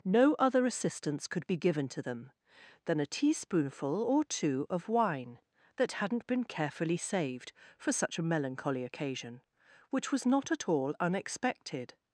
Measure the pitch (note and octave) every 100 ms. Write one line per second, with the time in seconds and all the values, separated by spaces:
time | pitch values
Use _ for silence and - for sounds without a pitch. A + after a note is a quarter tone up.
0 | F#3+ A3 C#4 - C4 C4 B3 - - -
1 | D#3+ C#3+ - F3 - E3+ F3+ D3+ C3+ -
2 | C3 A#2+ C3 _ _ - - - - D#3
3 | C#3+ - C#4+ D#4 - F3 C#3 - C#3 F3
4 | A#3+ C#4 D4+ - D#3+ C3 C#3+ F3+ F#3+ A3+
5 | G#3+ C#3 B2 A#2+ _ _ _ - B3 -
6 | G#3 A#3+ - B3+ A#3+ - D3 - E3 E3+
7 | - G3 C#3+ B2+ - _ - _ - -
8 | - - E3 D#3+ C3+ C3 D3+ C3 B2 -
9 | C#3+ B2+ A#2+ B2 _ _ _ - _ C4+
10 | - C#4 B3 C#4 - D#4+ - D#3 C3+ -
11 | F3 F#3+ - - B3 - - C#3 A#2+ _
12 | _